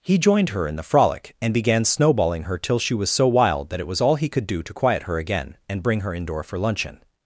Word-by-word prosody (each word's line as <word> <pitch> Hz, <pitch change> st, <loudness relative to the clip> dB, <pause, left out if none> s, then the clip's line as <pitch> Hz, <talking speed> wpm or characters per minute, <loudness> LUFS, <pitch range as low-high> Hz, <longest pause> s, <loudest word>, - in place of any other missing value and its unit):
He 190 Hz, +1 st, +3 dB
joined 205 Hz, +1 st, +4 dB
her 90 Hz, -6 st, -3 dB
in 75 Hz, +1 st, -7 dB
the 80 Hz, -, -8 dB
frolic, -, -, +2 dB
and 115 Hz, -1 st, 0 dB
began 115 Hz, -1 st, +2 dB
snowballing 85 Hz, -, +3 dB
her 90 Hz, +2 st, -5 dB
till 90 Hz, +8 st, -1 dB
she 120 Hz, -, -1 dB
was 100 Hz, -4 st, -1 dB
so 130 Hz, -, +4 dB
wild 95 Hz, -, +3 dB
that 90 Hz, -, -6 dB
it 90 Hz, -, -6 dB
was 95 Hz, 0 st, -3 dB
all 155 Hz, -, +4 dB
he 155 Hz, 0 st, -3 dB
could 110 Hz, -, -3 dB
do 85 Hz, -5 st, -4 dB
to -, -, -13 dB
quiet -, -, +1 dB
her 80 Hz, -2 st, -4 dB
again 80 Hz, -, -5 dB
and 100 Hz, -2 st, -6 dB
bring 110 Hz, -3 st, 0 dB
her 95 Hz, -3 st, -5 dB
indoor 85 Hz, -2 st, -6 dB
for 95 Hz, -, -9 dB
luncheon. 105 Hz, +1 st, -3 dB
100 Hz, 265 wpm, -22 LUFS, 85-120 Hz, -, joined